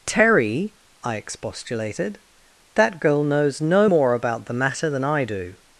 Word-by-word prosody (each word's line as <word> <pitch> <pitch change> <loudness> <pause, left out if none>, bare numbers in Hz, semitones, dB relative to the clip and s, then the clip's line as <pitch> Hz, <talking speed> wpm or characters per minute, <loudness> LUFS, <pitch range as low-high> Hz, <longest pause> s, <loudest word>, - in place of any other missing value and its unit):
"Terry," 210 - +3 0.3
I 120 -2 -4
expostulated, 110 - -7 0.5
"that 215 -6 +3
girl 145 -2 +2
knows 145 -1 0
no 190 +7 +4
more 155 -12 +4
about 120 -1 -3
the 120 - -9
matter 135 +5 -1
than 135 -1 -3
I 150 -2 +1
do. 95 -5 -8
140 Hz, 145 wpm, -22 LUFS, 120-165 Hz, 0.5 s, no